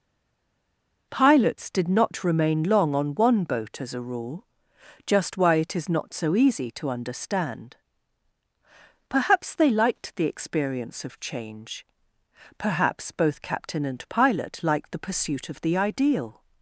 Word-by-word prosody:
Pilots 270 -1 +5
did 185 -3 -1
not 220 +3 +2
remain 160 -3 +2
long 190 -6 +3
on 145 +1 -1
one 225 - +4
boat, 115 -7 -5
as 125 -2 -7
a 125 - -5
rule; 125 - -8 0.6
just 200 -2 +1
why 170 -3 +5
it 160 +1 -1
is 175 -2 -4
not 165 -3 -2
so 160 +2 -1
easy 230 - +3
to 140 +4 -6
understand. 125 - -5 1.3
Perhaps 365 +9 +2
they 315 -4 +5
liked 225 +1 0
the 170 -5 0
experience 135 -5 -4
of 130 - -13
change; 110 -3 -9 0.7
perhaps - - 0
both 155 -3 0
captain 150 -3 -5
and 130 -2 -7
pilot 245 -4 +2
liked 150 -2 -1
the 175 0 -9
pursuit 155 -7 -2
of 155 - -11
the 165 +2 +1
ideal. 210 - 0
160 Hz, 135 wpm, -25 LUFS, 135-205 Hz, 1.3 s, Pilots